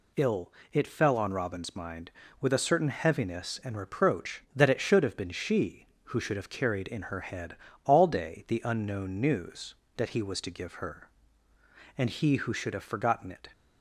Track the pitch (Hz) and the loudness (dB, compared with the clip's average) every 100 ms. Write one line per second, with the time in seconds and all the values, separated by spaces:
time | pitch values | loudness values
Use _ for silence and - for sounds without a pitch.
0 | _ - 135 101 85 - - 147 139 - | _ 0 0 0 -4 -18 -2 -2 -2 2
1 | 156 120 101 95 90 87 82 98 85 82 | 4 4 0 0 -4 -6 -10 -8 -10 -10
2 | 85 - - - 131 127 - 170 151 - | -14 -18 -20 -4 0 0 2 2 2 2
3 | 160 151 98 87 - - 131 104 98 - | 2 2 -2 -6 -8 -10 -8 -8 -10 2
4 | 190 98 - - _ 127 135 131 - 196 | 2 2 -6 -12 _ 4 4 4 4 4
5 | 135 - 90 - - 208 101 - _ _ | 4 -2 -8 -6 0 0 0 -4 _ _
6 | - 117 - 101 - - 123 101 95 117 | -6 -4 -2 -6 -8 -4 -2 -2 -4 -8
7 | 92 95 - 90 82 - - - - 147 | -8 -8 -8 -10 -10 -14 -20 -8 6 8
8 | 180 98 80 101 - 117 123 113 101 98 | 8 4 -4 -10 -4 -2 0 -2 -2 -4
9 | 95 95 143 110 87 - - - _ - | -4 0 0 0 -4 -14 -16 -18 _ -6
10 | 113 120 98 92 - 87 90 - 87 76 | -4 -2 -4 -6 -8 -10 -12 -8 -10 -10
11 | - _ _ _ _ _ _ - - - | -20 _ _ _ _ _ _ -20 -14 -4
12 | 120 - 156 135 - 104 117 98 - 107 | -4 0 2 2 0 -4 -4 -6 -8 -2
13 | 117 113 95 85 - _ _ _ | 0 0 -4 -16 -18 _ _ _